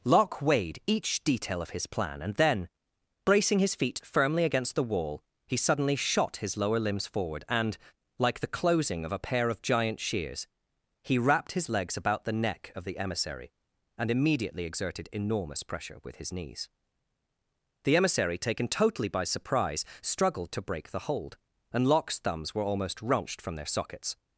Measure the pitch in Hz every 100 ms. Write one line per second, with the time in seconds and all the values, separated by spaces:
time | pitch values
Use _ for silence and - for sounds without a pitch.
0 | 123 175 208 - 143 135 85 78 - 220
1 | - - - 123 - 90 82 90 - -
2 | 85 71 85 104 156 110 87 _ _ _
3 | _ _ - 208 - 202 196 - 127 -
4 | - 160 139 165 165 131 123 - 120 98
5 | 78 73 _ _ _ 123 - 147 139 139
6 | - - 147 - 101 104 101 113 107 101
7 | - 107 87 78 - 120 110 101 - _
8 | _ - 123 - - - 175 170 147 87
9 | 80 95 - 123 120 113 - 120 113 107
10 | - 104 73 64 - _ _ _ _ _
11 | - 127 120 151 - 185 165 110 92 -
12 | 104 107 - 110 113 - - - 92 90
13 | 98 87 80 67 62 _ _ _ _ -
14 | 113 120 151 147 101 90 85 - 92 -
15 | 82 107 104 110 80 69 - 85 - -
16 | - - - 90 73 57 - _ _ _
17 | _ _ _ _ _ _ _ _ - 160
18 | 185 - 90 87 117 110 120 - 220 -
19 | 107 92 90 - - 131 90 73 - -
20 | - - 190 123 87 - 98 82 - 95
21 | - 131 71 - _ _ _ 120 127 156
22 | - - 98 80 78 107 101 98 95 -
23 | 110 127 85 - - 78 73 - - -
24 | - - _